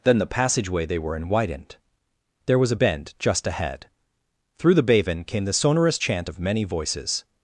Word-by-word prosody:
Then 125 Hz, -2 st, +6 dB
the 105 Hz, -, 0 dB
passageway 95 Hz, -10 st, 0 dB
they 85 Hz, -, -3 dB
were 80 Hz, -1 st, -5 dB
in 80 Hz, +2 st, -8 dB
widened. 110 Hz, +1 st, -2 dB, 0.7 s
There 130 Hz, -, +5 dB
was 130 Hz, -1 st, +3 dB
a -, -, +1 dB
bend 80 Hz, -9 st, 0 dB
just -, -, 0 dB
ahead. -, -, -6 dB, 0.7 s
Through 175 Hz, +3 st, +5 dB
the 120 Hz, -9 st, +5 dB
baven 85 Hz, -2 st, -5 dB
came 100 Hz, +1 st, -4 dB
the 100 Hz, 0 st, -3 dB
sonorous 160 Hz, +2 st, +3 dB
chant 90 Hz, -, -2 dB
of 90 Hz, -2 st, -10 dB
many 100 Hz, +4 st, -2 dB
voices. 80 Hz, -5 st, -3 dB
100 Hz, 185 wpm, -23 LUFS, 85-125 Hz, 0.7 s, Then